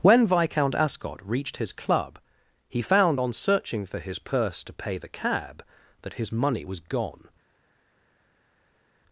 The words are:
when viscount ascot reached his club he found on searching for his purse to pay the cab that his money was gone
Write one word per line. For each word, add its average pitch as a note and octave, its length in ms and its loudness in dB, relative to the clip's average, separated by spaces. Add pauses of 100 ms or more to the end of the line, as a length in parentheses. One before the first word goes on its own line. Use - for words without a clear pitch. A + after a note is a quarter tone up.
when A#3 240 8
viscount E3 480 2
ascot F2+ 540 -2
reached C3 300 -4
his A2 140 -4
club F#2+ 460 -2 (500)
he A#2 140 -4
found F3 400 4
on B2 140 -2
searching F#3+ 520 -2
for F#2+ 140 -8
his F#2 220 -8
purse A2+ 440 -2
to - 80 -12
pay G2 240 -6
the - 120 -10
cab D#2+ 560 -6 (380)
that - 120 -10
his A#2 160 -4
money A2+ 340 0
was F2 180 -8
gone G#2+ 500 -6 (1800)